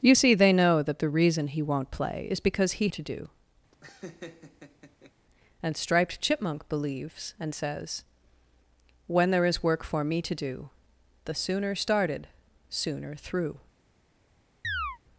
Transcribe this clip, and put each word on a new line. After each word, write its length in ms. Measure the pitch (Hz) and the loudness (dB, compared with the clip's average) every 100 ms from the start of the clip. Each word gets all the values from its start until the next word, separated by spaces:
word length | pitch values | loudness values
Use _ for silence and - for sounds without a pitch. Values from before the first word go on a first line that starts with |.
You 120 | 247 | 8
see, 200 | 262 262 | 8 6
they 200 | 202 196 | 6 6
know 280 | 185 175 160 | 8 6 4
that 180 | 143 147 | 2 -2
the 100 | 156 | 0
reason 400 | 156 170 160 147 | 4 2 2 -4
he 120 | 156 | -4
won't 300 | 151 143 131 | -2 -2 -4
play 360 | - - - - | -4 -4 -4 -6
is 80 | 185 | -2
because 340 | 196 - 185 | -2 0 -2
he 160 | - 208 | 0 -4
to 160 | - | -4
do, 260 | 147 117 - _ _ _ _ _ - - 175 - 170 - 151 _ 143 _ 139 _ - _ _ _ _ _ | -10 -10 -12 _ _ _ _ _ -20 -18 -18 -16 -20 -18 -20 _ -20 _ -20 _ -20 _ _ _ _ _
and 120 | 165 151 | -6 -4
Striped 440 | - 170 180 - | 0 2 2 -4
Chipmunk 480 | - 294 185 151 - | -2 -2 -2 -6 -6
believes 680 | 151 147 131 151 - - - | -4 -4 -6 -10 -12 -16 -10
and 140 | 156 | -10
says: 500 | - 147 156 160 - _ _ _ _ _ _ _ _ _ _ - | -6 -6 -6 -10 -12 _ _ _ _ _ _ _ _ _ _ 0
"When 240 | 175 180 | 2 4
there 160 | 185 175 | 4 2
is 180 | 170 | 2
work 200 | 165 160 | 0 0
for 200 | - 156 | -2 -2
me 180 | 147 165 | 0 -2
to 140 | - 160 | -4 -6
do 340 | 139 131 143 _ _ _ _ _ | -6 -8 -14 _ _ _ _ _
The 100 | - | -10
sooner 420 | 156 - 190 202 196 | -6 -4 -4 -4 -4
started, 520 | - 214 175 143 147 _ _ _ _ | 0 0 0 -4 -12 _ _ _ _
sooner 480 | - - 139 143 147 | -6 -6 -6 -8 -12
through." 460 | - 180 156 143 _ _ _ _ _ _ _ _ _ _ 1077 1077 1077 960 _ | -6 -4 -4 -8 _ _ _ _ _ _ _ _ _ _ -8 -6 -6 -10 _